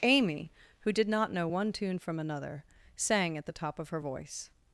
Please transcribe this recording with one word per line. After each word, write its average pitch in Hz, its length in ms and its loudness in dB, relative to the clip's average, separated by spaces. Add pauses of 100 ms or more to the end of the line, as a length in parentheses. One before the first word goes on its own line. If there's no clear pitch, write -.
Amy, 196 480 4 (300)
who 214 100 2
did 214 200 4
not 214 240 2
know 175 140 0
one 190 280 0
tune 185 260 -2
from 160 200 -4
another, 147 460 -6 (300)
sang 180 420 2
at 147 80 -10
the - 80 -8
top - 260 -6
of 160 100 -8
her 160 120 -4
voice. 143 500 -8 (240)